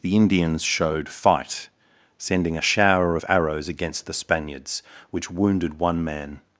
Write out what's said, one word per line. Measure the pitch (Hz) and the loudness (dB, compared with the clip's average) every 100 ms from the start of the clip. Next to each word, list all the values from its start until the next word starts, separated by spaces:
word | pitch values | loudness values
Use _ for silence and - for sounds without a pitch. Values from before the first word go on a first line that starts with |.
The | 90 | 2
Indians | 104 104 92 82 80 | 4 4 4 2 0
showed | - - 80 78 78 | -4 -2 -2 -2 -6
fight, | - 101 78 - - - _ _ _ _ _ | 0 2 2 -2 -12 -14 _ _ _ _ _
sending | - 95 85 | -2 -2 0
a | 80 | -2
shower | - - 101 92 87 | -2 4 6 6 4
of | 82 - | 0 2
arrows | 92 78 76 76 | 2 2 -2 -6
against | 80 85 - - | -6 -6 -6 -10
the | |
Spaniards | 80 - 80 76 69 65 - - - _ | -10 -2 -2 -2 -12 -12 -12 -14 -20 _
which | 90 - | -8 -6
wounded | 87 101 95 85 76 | 0 2 2 -2 -2
one | 87 85 | -2 0
man. | 82 76 71 71 _ | -4 -6 -10 -14 _